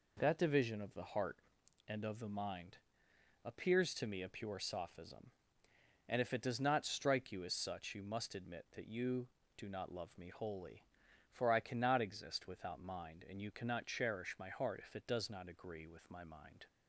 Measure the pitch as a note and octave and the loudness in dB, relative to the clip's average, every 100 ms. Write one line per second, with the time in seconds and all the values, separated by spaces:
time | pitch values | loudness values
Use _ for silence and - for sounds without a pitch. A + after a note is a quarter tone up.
0 | _ - C#3 D#3+ E3+ C#3+ A#2+ G#2+ G2+ - | _ 2 4 6 8 8 6 0 -4 -6
1 | F2 G#2 F2+ - _ _ _ _ - G#2+ | -2 0 0 -2 _ _ _ _ -4 -2
2 | G#2+ G#2+ A2 G#2 G2+ F2+ E2+ - _ _ | 0 -2 -4 -2 -2 -4 -8 -16 _ _
3 | _ _ - _ A2 - F#3 F3+ F3 - | _ _ -20 _ -10 -2 6 6 6 0
4 | A2+ F#2+ F#2+ - G#2+ G2 - G2+ E2+ - | -2 -2 -4 -4 -4 -2 -2 -2 -4 -8
5 | D#2+ A#1+ - _ _ _ _ _ _ _ | -12 -14 -16 _ _ _ _ _ _ _
6 | - A#2+ B2 B2+ C3 A#2 C#3 D3 - - | 0 2 4 2 0 2 4 4 2 2
7 | D3 C3 - F#2+ F2 - - F2+ - G#2 | 4 4 2 -4 -2 -2 -2 -4 -6 -6
8 | G2+ A2+ - G2+ F#2 F2 - - F#2 A2+ | -2 -2 -2 -6 -8 -10 -10 -12 -6 -2
9 | B2+ B2+ B2 _ _ - G2+ F#2+ F2 F2+ | 2 0 -2 _ _ -12 -6 -4 -4 -6
10 | E2+ - F2 - A2 G2 E2+ A1 _ _ | -8 -8 -14 -6 -4 -4 -8 -12 _ _
11 | - - _ - B2 A2+ - A#2+ B2 B2+ | -20 -20 _ 2 6 6 4 2 6 6
12 | G#2 G2+ D#2+ - - F#2 F#2 E2 F2+ F#2 | 4 -2 -6 -6 -6 -8 -6 -6 -6 -6
13 | E2 E2 - G2 G#2 - A#2 A#2+ - - | -8 -10 -10 -6 -6 -4 -2 -2 -2 0
14 | A#2+ G2 F2+ - F#2+ - B2+ - - G#2+ | 0 0 -4 -8 -8 -2 -2 -2 -8 -10
15 | - A#2+ G#2+ G2 F2+ E2 F#2 D#2+ D#2+ E2 | 0 0 0 -6 -10 -10 -10 -10 -10 -14
16 | - F2+ E2 D#2 D2+ D#2+ - _ | -14 -12 -10 -12 -14 -18 -20 _